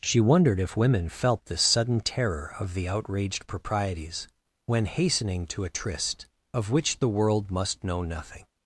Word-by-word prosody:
She 120 - +4
wondered 120 - +6
if 95 -2 -3
women 110 -7 +3
felt 120 +5 0
this 85 -1 -2
sudden 115 -1 +5
terror 105 - -2
of 100 -5 -6
the 90 -1 -4
outraged 100 -1 -3
proprieties 95 -5 -4 0.4
when 115 -2 +1
hastening 105 - 0
to 100 +6 -5
a 90 - -5
tryst - - -3 0.3
of 115 -3 -3
which 155 +4 +2
the 130 - +2
world 105 -1 +1
must 95 +2 -2
know 90 -2 -3
nothing. 80 -3 -9
100 Hz, 165 wpm, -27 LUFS, 90-115 Hz, 0.4 s, wondered